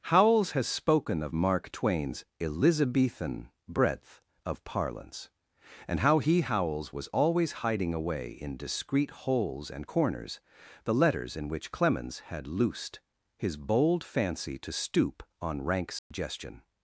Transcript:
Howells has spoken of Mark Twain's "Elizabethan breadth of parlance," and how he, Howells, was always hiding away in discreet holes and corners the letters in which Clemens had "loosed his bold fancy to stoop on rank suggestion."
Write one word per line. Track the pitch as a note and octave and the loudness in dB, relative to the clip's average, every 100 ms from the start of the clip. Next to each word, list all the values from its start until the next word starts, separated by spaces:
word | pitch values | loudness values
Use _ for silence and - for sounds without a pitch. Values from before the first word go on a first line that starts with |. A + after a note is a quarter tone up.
Howells | - E3+ G#3+ A3+ G3+ | 6 6 8 6 2
has | C#3+ B2+ | 0 -2
spoken | - - D#3 - F2 | 0 4 4 4 0
of | D2+ | 0
Mark | D#2+ F#2 F2+ - | 2 4 2 -2
Twain's | - A#2 E2+ C#2 - - _ | -2 0 2 -2 -6 -12 _
"Elizabethan | D#2+ D#2 D3 D3+ C3 B2+ B2+ - D#2+ A#1 A#1 _ - | -4 4 4 4 2 2 2 0 -4 -4 -10 _ -6
breadth | E2 A#2 - - - _ _ | 2 2 2 -10 -20 _ _
of | F2+ D2+ | -6 -6
parlance," | - G#2 D2 A1 - - - _ _ _ - - - | -4 -4 -4 -6 -12 -14 -16 _ _ _ -20 -16 -4
and | E2+ | 2
how | B2 D#3 | 4 4
he, | A#2+ F3 | 4 2
Howells, | B2+ A2 E2+ D2+ D2 | 2 0 0 -2 -6
was | C#2 - | -8 -4
always | A#2 D#3 E3+ E3 - A#2 | 0 2 2 -2 -2 -2
hiding | A2 F2 E2 | 0 0 0
away | D#2+ D2+ A#1+ | -2 -4 -6
in | A#1 D2 C2 | -8 -8 -6
discreet | C#2+ - - C#3 C#3+ | -6 -8 0 0 0
holes | - - B2+ F#2 C2+ D2+ | -4 -2 0 0 -4 -8
and | C#2+ | -10
corners | D2 E3 C3+ B1 A1 - _ - - - | -2 0 0 0 -8 -14 _ -20 -20 -10
the | - | -2
letters | A#2 D#3+ F2+ B1 D#2+ | 2 4 2 -6 -6
in | D2 | -4
which | D2+ - | -6 -6
Clemens | - E3+ D2+ B1+ - - | 0 0 0 -4 -10 -10
had | E2 | -10
"loosed | C2+ F2+ A#2 D2 - - _ _ _ _ | -6 0 0 0 -12 -14 _ _ _ _
his | G#2 | -6
bold | D2 D2 A2 D#3 F3 | -4 0 2 2 0
fancy | - - F#2+ D2 - C2+ | -2 -2 -2 -2 -6 -8
to | - | -8
stoop | - - C3+ E2 - - _ | -8 0 2 2 -2 -20 _
on | E2 D2 | -4 -2
rank | C#2 F#2+ E2+ | 0 -2 -2
suggestion." | - _ - D#2 - A#1+ A1 _ _ | -10 _ -8 -6 -8 -12 -14 _ _